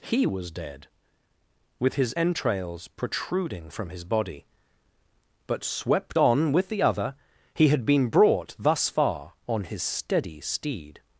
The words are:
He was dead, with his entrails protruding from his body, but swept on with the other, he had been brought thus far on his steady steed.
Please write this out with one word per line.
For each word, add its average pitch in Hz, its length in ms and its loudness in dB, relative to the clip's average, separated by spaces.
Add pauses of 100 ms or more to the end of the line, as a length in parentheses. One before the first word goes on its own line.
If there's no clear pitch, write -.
He 160 240 0
was 92 260 -4
dead, 76 360 -10 (920)
with 131 140 2
his 127 220 0
entrails 101 720 -2
protruding 127 800 -4
from 87 220 -6
his 85 140 -10
body, 95 420 -2 (1000)
but 117 160 -2
swept - 560 0
on 143 360 4
with 180 160 2
the 208 140 -2
other, 113 320 2 (380)
he 156 160 4
had 135 160 2
been 135 240 4
brought 113 500 4
thus 127 300 0
far 90 440 0 (160)
on 110 160 0
his 92 180 -8
steady 95 600 -4
steed. 80 580 -8 (200)